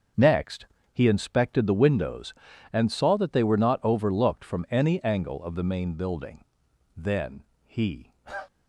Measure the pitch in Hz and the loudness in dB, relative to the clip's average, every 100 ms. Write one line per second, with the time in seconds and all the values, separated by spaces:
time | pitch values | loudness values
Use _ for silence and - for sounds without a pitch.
0 | _ - 139 98 - - - _ _ - | _ 4 4 4 -4 -16 -20 _ _ 2
1 | 120 101 - 123 123 143 104 98 147 127 | 4 4 0 0 0 0 0 4 4 4
2 | 71 60 57 - - - - 113 113 - | -2 -8 -16 -20 -20 -20 -4 0 0 0
3 | 147 202 190 131 110 107 113 127 110 113 | 0 0 0 0 2 2 2 2 0 0
4 | 104 95 120 82 - 92 85 120 151 180 | 0 2 0 0 -8 -6 -2 0 0 0
5 | 113 101 71 69 85 85 90 92 90 80 | -2 -2 -4 -8 -8 -4 -4 -2 -4 -4
6 | 92 85 110 - _ _ _ _ _ - | -6 -6 -10 -16 _ _ _ _ _ -10
7 | 90 101 67 69 _ _ _ - 107 64 | -4 -4 -6 -12 _ _ _ -4 -4 -4
8 | - _ - - - _ | -16 _ -14 -14 -14 _